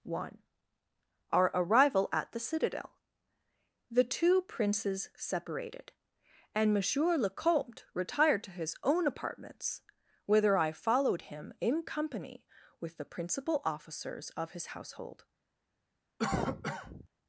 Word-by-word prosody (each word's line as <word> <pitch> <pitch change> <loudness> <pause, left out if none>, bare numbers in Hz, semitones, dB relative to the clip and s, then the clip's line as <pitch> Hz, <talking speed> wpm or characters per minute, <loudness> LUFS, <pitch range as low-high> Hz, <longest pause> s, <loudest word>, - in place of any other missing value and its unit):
One - - -6 0.9
our 185 0 +5
arrival 200 +3 +5
at - - -1
the 230 - -4
citadel, 315 +7 -2 0.9
the 245 +1 +5
two 345 +9 +4
princes 205 - -1
separated; - - -5 0.6
and 215 0 +4
Monsieur 285 - +2
le 215 -9 +2
Comte 280 - 0
retired 225 - +3
to 200 - -11
his 165 -3 -4
own 310 +3 +3
apartments, 290 - -5 0.4
whither 210 -1 +5
I 160 -3 +2
followed 230 - +1
him 150 0 -12
in 300 +9 +1
company 300 -1 -6 0.3
with 165 -1 -8
the 145 - -8
principal 275 - -2
officers 155 +1 -5
of 165 0 -6
his 175 -2 -7
household. - - -11
220 Hz, 110 wpm, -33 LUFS, 180-295 Hz, 0.9 s, our